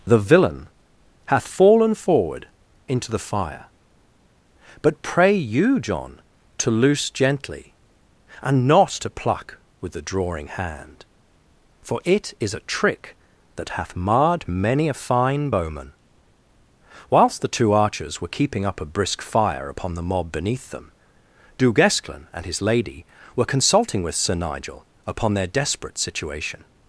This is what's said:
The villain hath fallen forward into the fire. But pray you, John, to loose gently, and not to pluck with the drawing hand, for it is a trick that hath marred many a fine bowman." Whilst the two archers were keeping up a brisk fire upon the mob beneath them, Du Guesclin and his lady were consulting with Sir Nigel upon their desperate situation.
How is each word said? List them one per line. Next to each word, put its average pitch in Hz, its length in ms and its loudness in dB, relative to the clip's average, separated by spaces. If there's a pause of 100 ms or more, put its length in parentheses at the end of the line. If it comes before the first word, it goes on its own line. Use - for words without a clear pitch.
The 110 140 6
villain 101 480 4 (600)
hath - 200 0
fallen 220 460 6
forward 95 540 0 (400)
into 127 240 -2
the 107 80 -2
fire. - 460 -4 (1160)
But - 220 0
pray 190 300 4
you, 180 460 0
John, 71 420 -6 (360)
to - 140 0
loose 131 400 2
gently, - 640 -2 (680)
and 131 260 2
not 160 220 6 (120)
to - 100 -6
pluck - 480 -6 (200)
with 90 140 -10
the 82 80 -12
drawing 87 460 -4
hand, 78 580 -10 (760)
for - 200 -4
it 202 360 0
is 101 160 -4
a 73 60 -12
trick - 540 -2 (400)
that - 140 -10
hath - 260 -8
marred 127 520 2
many 113 420 0
a 135 40 -4
fine 135 580 -2
bowman." 76 420 -4 (1200)
Whilst 180 300 4
the 131 60 -4
two 107 260 2
archers 104 480 0
were 87 60 -8
keeping 135 360 -2
up 101 160 -4
a 80 60 -6
brisk 87 340 -4
fire 80 480 -2
upon 85 280 -8
the 85 60 -6
mob 87 280 -2
beneath 98 400 -6
them, - 220 -14 (680)
Du 123 160 4
Guesclin 104 580 0
and 82 140 -10
his 85 160 -6
lady 98 420 -2 (320)
were 123 100 2
consulting 135 580 2
with 82 100 -4
Sir - 220 -2
Nigel 71 500 -8 (220)
upon 107 260 -2
their 95 140 0
desperate - 500 -4
situation. - 680 -8 (240)